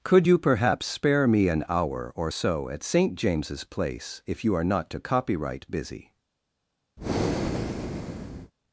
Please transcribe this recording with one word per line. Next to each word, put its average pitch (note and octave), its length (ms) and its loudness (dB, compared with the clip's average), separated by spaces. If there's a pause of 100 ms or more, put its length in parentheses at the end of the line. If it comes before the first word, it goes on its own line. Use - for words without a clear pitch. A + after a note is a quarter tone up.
Could F#3 240 6
you F3 140 6
perhaps A#2 480 2
spare C#3+ 400 2
me G#2 220 6
an D#2 200 0
hour C#2 460 -2
or D#2+ 160 -2
so D#2 400 -2
at D2 140 -10
Saint - 320 2
James's D#2+ 500 -2
Place, - 640 -6
if F#2+ 180 -6
you A2 80 4
are E2 120 0
not F2+ 260 0
to C#2 80 -8
copyright D2+ 720 -4
busy?" C2+ 420 -8 (2500)